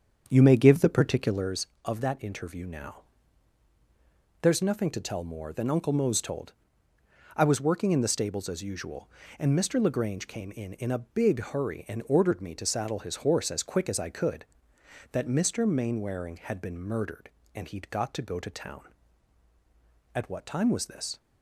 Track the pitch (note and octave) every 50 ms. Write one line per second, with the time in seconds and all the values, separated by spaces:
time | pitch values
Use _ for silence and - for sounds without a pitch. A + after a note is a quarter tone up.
0 | _ _ _ _ _ - C3 C3 B2+ C3+ C3+ B2 - C3+ C#3 - - E3 - -
1 | C3+ - - B2+ - A#2 G2+ G2 F#2+ F#2+ F#2+ - - _ _ _ - - A2+ A2
2 | B2+ C3 C#3 C3+ A2+ G#2 G2 - F#2 F2 F#2 F2 F2+ F2+ E2 D2+ C#2 - - -
3 | _ _ _ _ _ _ _ _ _ _ _ _ _ _ _ _ _ _ _ _
4 | _ _ _ _ _ _ _ _ - E3+ D#3+ - F#3 G3 G#3 G#3+ G3+ D#3+ - -
5 | - - G#2+ F2 F2 E2+ E2 D#2+ D#2 D#2 D#2+ - A2+ B2+ D3 E3 E3+ D3+ C#3+ C#3+
6 | C3+ B2+ A2+ - - - E2+ E2 - - _ _ _ _ _ _ _ _ _ _
7 | _ _ _ _ - - - - D#3 D3 C#3+ C3 C3+ D3+ F3+ - - G3 F3 C#3
8 | A#2 G#2+ - - A2 G#2 F#2+ G2+ F#2+ - F2 E2 G2+ G2 F#2+ F2 - - D2 C2+
9 | - _ - - - - - - D#3 C#3 C#3 E3 F#3+ - - C4 A3 E3+ B2+ B2
10 | A2+ G#2+ G2 F#2 - - - A2+ G2 F#2+ G2+ A2+ G#2 F#2 G2 - B2 A#2+ B2+ A#2+
11 | A#2+ _ _ A3+ A#3 A3 D#3 - G#2 - - C#3 C#3 G#2+ E2 - - - G#2 A#2
12 | - - C3 E3 F#3+ - - - G2 F2 E2 - G2 - - A#2+ G#2+ A2 A2 G2
13 | - F2 - - - C#3 E3+ C3+ - - E2+ D2 - - - C#3+ C#3 - G2+ -
14 | F2 E2 - - F3+ C#3+ E2 - - _ _ _ _ _ _ _ _ - - -
15 | - - - B2 A#2 A#2 B2 D3 F3+ - - A#3 A3+ A3 E3+ C3 A#2+ A#2 A#2 A2
16 | G#2 G2+ F#2+ F2+ F2 E2+ E2 - - - A2 F#2 - F#2+ F2 E2+ F2+ G2+ A2+ A2+
17 | G#2+ F2 - - - - _ _ _ _ _ G#2+ F2+ - - G2 - _ - G#2
18 | A#2 - - - B2 - F2+ F2+ - - - - - - C#2+ C#2 - - - _
19 | _ _ _ _ _ _ _ _ _ _ _ _ _ _ _ _ _ _ _ _
20 | _ _ _ B2 A#2+ - F#2 - - - - D#3+ G#3+ B3 F3 F#2 - - - -
21 | - - - - _ _ _ _